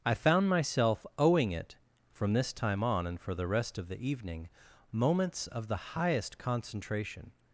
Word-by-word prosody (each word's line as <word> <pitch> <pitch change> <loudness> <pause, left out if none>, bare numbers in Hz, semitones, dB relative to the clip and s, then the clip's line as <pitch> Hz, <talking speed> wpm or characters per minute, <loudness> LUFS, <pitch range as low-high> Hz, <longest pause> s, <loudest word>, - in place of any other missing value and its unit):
I 115 0 +3
found 180 - +5
myself 130 - +2
owing 155 - +6
it, 80 -1 -7 0.4
from 105 0 -1
this 125 +2 +2
time 100 -2 -1
on 110 -8 +1
and 85 0 -6
for 95 - -6
the 90 +1 -3
rest 115 +6 -1
of 85 - -6
the 95 +6 -9
evening, 95 - -5 0.4
moments 170 +11 +1
of 115 -2 -7
the 110 - -1
highest 165 - -1
concentration. 110 -4 -5
115 Hz, 165 wpm, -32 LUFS, 100-145 Hz, 0.4 s, owing